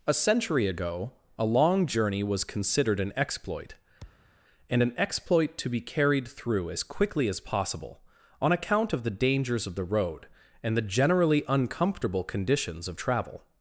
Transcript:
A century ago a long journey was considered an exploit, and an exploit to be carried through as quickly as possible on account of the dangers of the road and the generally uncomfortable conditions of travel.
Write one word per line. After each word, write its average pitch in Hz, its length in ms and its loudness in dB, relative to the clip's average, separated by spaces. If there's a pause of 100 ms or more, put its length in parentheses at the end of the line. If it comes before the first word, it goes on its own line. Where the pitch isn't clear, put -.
A 147 80 2
century 208 500 2
ago 90 480 -4 (240)
a 113 80 0
long 160 400 4
journey 104 380 0
was 101 200 0
considered 107 560 0
an 98 160 -2
exploit, - 600 -6 (960)
and 123 120 4
an 120 160 2
exploit 170 640 0
to 131 120 -6
be 120 100 -2
carried 143 480 0
through 98 420 -2
as 92 140 -6
quickly - 440 0
as 92 120 -2
possible 82 600 -6 (420)
on 165 100 4
account 208 400 0
of 123 120 -2
the 104 120 -2
dangers 127 500 0
of 90 80 -8
the 92 100 -2
road 87 420 -2 (360)
and 110 140 0
the 110 120 0
generally 151 600 4
uncomfortable 127 760 0
conditions 95 640 -2
of 82 100 -10
travel. - 480 -4 (160)